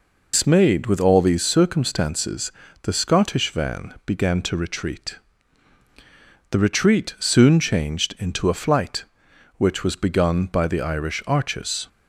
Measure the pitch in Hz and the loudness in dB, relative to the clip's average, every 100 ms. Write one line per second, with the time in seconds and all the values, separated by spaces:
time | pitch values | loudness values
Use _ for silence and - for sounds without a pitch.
0 | _ _ _ - - 175 180 87 - 95 | _ _ _ -2 2 4 4 2 0 2
1 | 92 95 90 87 - 160 175 156 127 - | 6 6 6 2 0 2 2 0 -2 -2
2 | 78 - - 53 - _ - _ - - | -4 -4 -8 -8 -10 _ -20 _ -6 -4
3 | - 170 202 131 - - 69 50 - - | 0 2 2 -2 -4 -4 -4 -6 -12 -14
4 | - 101 92 87 - 90 85 - 82 69 | -6 -2 0 0 -2 -4 -6 -6 -8 -10
5 | - - _ _ _ _ _ _ _ _ | -14 -18 _ _ _ _ _ _ _ _
6 | _ _ _ _ _ 101 101 - 196 214 | _ _ _ _ _ 0 0 2 2 2
7 | - - - - 127 160 - 95 76 78 | -2 -8 0 6 6 6 2 -2 -2 -4
8 | - - 95 - 90 85 - 147 92 - | -6 -6 -6 -2 -2 0 0 -2 -2 -10
9 | - _ _ _ _ _ 95 - 92 - | -16 _ _ _ _ _ 0 0 -4 -2
10 | 98 92 87 85 92 90 82 80 76 78 | -2 2 2 0 0 -2 -2 -2 -4 -4
11 | 78 - - 143 - - - - - _ | -6 -8 -4 -2 -2 -8 -8 -10 -10 _